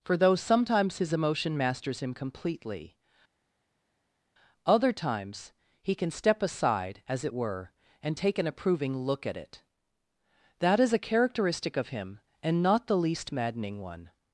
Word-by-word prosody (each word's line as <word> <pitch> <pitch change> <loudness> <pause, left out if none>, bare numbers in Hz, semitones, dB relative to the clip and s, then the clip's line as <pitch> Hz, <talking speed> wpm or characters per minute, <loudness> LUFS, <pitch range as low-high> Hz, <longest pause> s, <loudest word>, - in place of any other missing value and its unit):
For 180 - +2
though 185 +1 +7
sometimes 225 -1 +3
his 175 -3 -2
emotion 155 0 0
masters 130 -1 -2
him 130 -3 -5
completely, 135 - -7 1.7
other 235 +8 +6
times 105 - -6 0.3
he 195 - 0
can 180 -3 -3
step 215 +5 +2
aside 100 - -1
as 130 0 -3
it - - -3
were, 100 -6 -5 0.3
and 155 +1 -3
take 200 +4 0
an 180 - +1
approving 150 -3 -1
look 135 +1 -3
at - - -4
it. - - -15 1.0
That 180 +5 +4
is 255 -2 +5
a 230 - +5
characteristic 225 - +1
of 130 - -1
him, 100 +1 -9 0.2
and 165 +2 +1
not 215 +5 +4
the 205 - +3
least 165 -2 -1
maddening 115 -6 -4
one." 85 -2 -13
155 Hz, 150 wpm, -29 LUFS, 120-195 Hz, 1.7 s, though